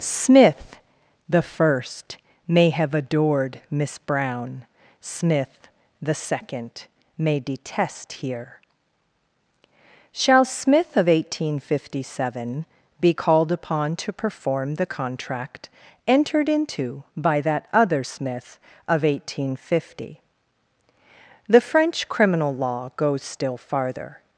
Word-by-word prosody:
Smith 265 -1 +6 0.5
the 175 -2 +4
first 145 -7 -1 0.3
may 170 -1 +6
have 155 -2 -1
adored 145 -2 0
Miss 145 -1 -4
Brown; 130 -3 -4 0.3
Smith 145 -6 -3 0.3
the 155 0 -2
second 130 - -7 0.3
may 155 -2 +1
detest 135 0 -6
here. 125 0 -9 1.5
Shall 260 -1 +6
Smith 280 +4 +1
of 195 -3 +4
eighteen 160 -2 +1
fifty 140 -1 -5
seven 125 +3 -5 0.3
be 175 -1 +5
called 160 0 +2
upon 160 -2 -2
to 210 - -6
perform 145 -9 -4
the 185 +3 -2
contract 130 -2 -8 0.4
entered 300 +3 +3
into 145 - -3
by 155 -2 +1
that 155 0 -1
other 185 - +4
Smith 125 -1 -9 0.3
of 165 -2 +1
eighteen 140 -2 -2
fifty? 165 +4 -5 1.3
The 235 +3 +9
French 315 +7 +1
criminal 170 -10 +2
law 125 -1 -4
goes 145 -3 0
still 130 -4 -5
farther. 130 0 -6
150 Hz, 105 wpm, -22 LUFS, 135-175 Hz, 1.5 s, The